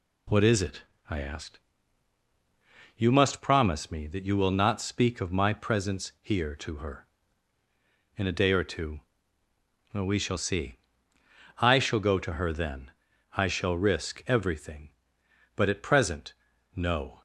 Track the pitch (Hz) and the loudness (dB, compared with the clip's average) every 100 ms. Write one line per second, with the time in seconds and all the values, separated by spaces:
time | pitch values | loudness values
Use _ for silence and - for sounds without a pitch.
0 | _ _ - 104 107 113 80 - - _ | _ _ 0 4 6 4 0 -6 -20 _
1 | - 76 71 76 - _ _ _ _ _ | -10 -8 -8 -10 -14 _ _ _ _ _
2 | _ _ _ _ _ _ _ - - _ | _ _ _ _ _ _ _ -20 -20 _
3 | 117 139 143 - - 139 110 76 - 80 | 4 6 4 2 2 4 4 0 -6 -8
4 | 76 95 95 101 98 95 104 107 - - | -8 -6 -2 2 2 4 2 0 -8 0
5 | 123 117 90 95 101 104 - 107 98 95 | 0 0 -4 0 0 0 -2 -2 -2 -6
6 | - _ - 101 76 73 - 73 71 67 | -10 _ -4 -4 -2 -8 -12 -10 -10 -12
7 | _ _ _ _ _ _ _ _ _ _ | _ _ _ _ _ _ _ _ _ _
8 | _ - 98 82 95 95 85 - 78 78 | _ -4 -4 2 4 4 0 -8 -8 -10
9 | _ _ _ _ _ _ _ _ _ 104 | _ _ _ _ _ _ _ _ _ -6
10 | 95 101 - 90 - 90 67 - _ _ | -2 -2 -2 -6 -2 -4 -4 -14 _ _
11 | _ _ _ _ - - 120 135 131 113 | _ _ _ _ -20 0 4 4 2 0
12 | 101 95 - 82 87 80 80 65 65 _ | 2 0 -2 -4 -4 -2 -6 -6 -16 _
13 | _ _ _ - 95 - 92 87 101 82 | _ _ _ -4 -2 -2 -2 0 2 0
14 | - - - 123 92 80 - 76 76 _ | -4 -10 -2 0 0 -6 -10 -18 -20 _
15 | _ _ _ _ _ - 98 101 - 143 | _ _ _ _ _ -2 0 0 2 2
16 | 107 73 - _ _ _ _ 92 87 80 | 2 -4 -12 _ _ _ _ -4 -2 -2
17 | 67 - | -6 -14